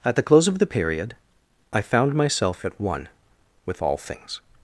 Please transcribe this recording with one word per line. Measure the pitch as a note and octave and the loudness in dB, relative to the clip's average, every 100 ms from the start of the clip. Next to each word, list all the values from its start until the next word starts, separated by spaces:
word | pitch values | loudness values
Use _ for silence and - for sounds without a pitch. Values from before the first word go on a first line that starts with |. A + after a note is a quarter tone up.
At | B2 | 0
the | A#2+ | -2
close | - D3+ F3 | 6 6 6
of | F#3+ | 0
the | |
period | G3+ A2 D#2+ D#2+ G#2+ - _ _ _ _ _ | -2 0 -2 -4 -6 -12 _ _ _ _ _
I | A2 | -4
found | - A#2+ C#3 | 2 2 2
myself | D3 D3 - F#2+ F2+ | 0 0 0 -2 -2
at | F#2+ - | -8 -6
one | G2+ C#2+ C2+ _ _ _ _ _ - | -6 -6 -8 _ _ _ _ _ -10
with | - | -6
all | D2+ C#2+ | -4 -4
things. | - - - - _ _ | -8 -14 -14 -18 _ _